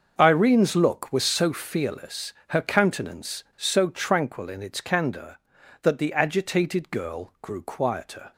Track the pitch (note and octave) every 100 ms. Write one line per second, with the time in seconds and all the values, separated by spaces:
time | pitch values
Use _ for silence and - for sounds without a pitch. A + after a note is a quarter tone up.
0 | _ - D#3+ D#3 A#3+ A#3+ F#3 E3+ E3+ -
1 | - C3 - - E3+ - - E3+ C3 -
2 | - - - _ _ E3 - - G3+ -
3 | - E2+ - - _ _ - G3 F#3 -
4 | - F3+ C#3 - F2 F#2+ G2+ - - F3+
5 | D3+ E2 D#2+ - _ _ - _ E3 C#3+
6 | D3+ D#3 D3+ F#3 F#3+ F3+ E3+ F3+ D#3 A2+
7 | E2+ E2 F2+ _ - G2+ - - B2+ F#2+
8 | - - -